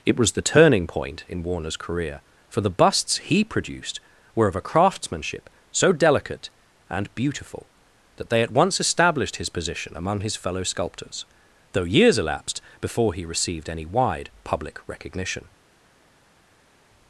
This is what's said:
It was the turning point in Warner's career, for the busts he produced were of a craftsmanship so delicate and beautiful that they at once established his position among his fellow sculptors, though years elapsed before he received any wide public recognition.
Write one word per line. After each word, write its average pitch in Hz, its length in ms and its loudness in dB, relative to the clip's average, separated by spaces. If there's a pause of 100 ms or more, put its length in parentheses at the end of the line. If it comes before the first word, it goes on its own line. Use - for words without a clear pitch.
It - 140 2
was 120 140 2
the 101 100 -4
turning 127 480 6
point 69 400 -8
in 87 160 -8
Warner's 82 340 -4
career, 82 460 -6 (260)
for - 120 -4
the 101 100 0
busts - 460 2
he 202 260 2
produced - 560 -6 (340)
were 110 140 4
of 92 80 0
a 90 60 -2
craftsmanship - 880 0 (240)
so - 180 4
delicate 135 600 2 (380)
and 98 280 -6
beautiful - 520 -6 (480)
that - 120 -12
they 117 120 2
at 117 120 0
once 170 260 4
established 160 580 0
his 87 120 -6
position 82 480 -6
among 95 240 -4
his 104 160 -4
fellow 92 260 -4
sculptors, - 640 -8 (480)
though 92 120 0
years 160 320 6
elapsed 78 440 -4 (200)
before 113 320 0
he 90 120 -8
received 82 440 -6
any 80 160 -8
wide 87 460 -2 (140)
public - 420 -6
recognition. - 600 -8 (1600)